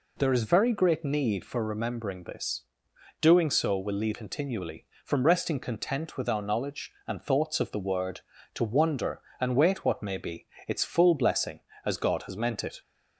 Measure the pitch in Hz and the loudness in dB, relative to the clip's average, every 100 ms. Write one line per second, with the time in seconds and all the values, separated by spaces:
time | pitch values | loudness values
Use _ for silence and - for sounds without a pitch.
0 | _ - 135 127 110 180 240 214 185 160 | _ 0 2 2 4 4 4 2 2 2
1 | 139 147 127 98 - 123 110 107 117 120 | 0 0 0 0 -2 -4 -2 -2 -2 -2
2 | 110 92 90 - - - _ _ _ _ | -6 -6 -10 -8 -8 -8 _ _ _ _
3 | - _ 156 175 156 - 110 98 98 101 | -20 _ 6 6 4 0 0 0 0 0
4 | 110 104 104 - 143 113 85 80 _ _ | 0 -2 -6 -6 -4 -4 -4 -8 _ _
5 | - 139 131 180 - 143 - 110 - 139 | -2 2 4 2 0 -4 -4 -6 -4 -6
6 | 160 - 120 107 101 110 135 - - _ | -4 -4 -2 -2 0 -2 -2 -8 -14 _
7 | - 98 - 135 156 - 120 110 95 92 | -8 -8 0 0 0 -2 -2 -2 -2 0
8 | 92 92 _ - - - 113 120 160 139 | -2 -6 _ -20 -18 -4 0 2 2 2
9 | 92 - _ - 127 123 165 190 127 110 | -2 -4 _ -6 0 4 2 2 -2 -2
10 | 101 95 87 85 _ - - 110 - - | -4 -4 -6 -8 _ -16 -6 -4 0 4
11 | 180 151 113 - - 78 _ - - 95 | 4 4 0 0 -4 -10 _ -8 -6 -2
12 | 107 85 - 98 117 113 82 - _ _ | 0 -2 -4 -4 -4 -2 -8 -10 _ _
13 | _ | _